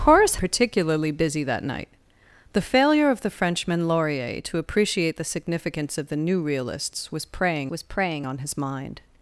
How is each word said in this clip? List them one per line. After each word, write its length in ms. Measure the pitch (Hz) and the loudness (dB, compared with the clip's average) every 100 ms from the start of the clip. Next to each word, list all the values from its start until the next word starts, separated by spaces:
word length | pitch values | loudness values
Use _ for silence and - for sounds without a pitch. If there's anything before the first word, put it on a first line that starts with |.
Horace 340 | - 330 415 | 8 6 6
particularly 760 | - 180 - 240 214 160 156 156 | 2 -2 0 0 2 0 0 0
busy 320 | 147 160 151 | 0 0 0
that 200 | 131 110 | -2 -2
night. 260 | 143 - - _ _ _ _ _ _ | -4 -6 -10 _ _ _ _ _ _
The 80 | 208 | -2
failure 500 | - 262 285 302 294 | 2 4 6 6 4
of 100 | 233 | 2
the 80 | 208 | -2
Frenchman 580 | - 175 170 - 170 165 | 0 0 0 0 0 2
Laurier 540 | 165 156 139 120 - | 2 2 -2 -4 -6
to 160 | - 165 | -4 -6
appreciate 600 | - - 208 - 165 - | 0 0 2 2 0 -2
the 80 | |
significance 720 | 160 170 - 170 175 165 147 - | -6 -6 -4 -4 -4 -6 -6 -6
of 80 | 147 | -4
the 100 | 151 | -2
new 240 | 165 185 | 0 0
realists 720 | 151 139 123 - - - - | 0 -2 -4 -6 -8 -8 -8
was 160 | 156 - | -8 -8
preying 440 | - 180 156 135 | -2 -2 0 -4
was 160 | 170 | -8
preying 420 | - - 185 151 | -6 -4 -2 -4
on 140 | 135 135 | -6 -8
his 180 | 143 - | -8 -6
mind. 460 | 135 135 135 - _ _ | -6 -6 -10 -14 _ _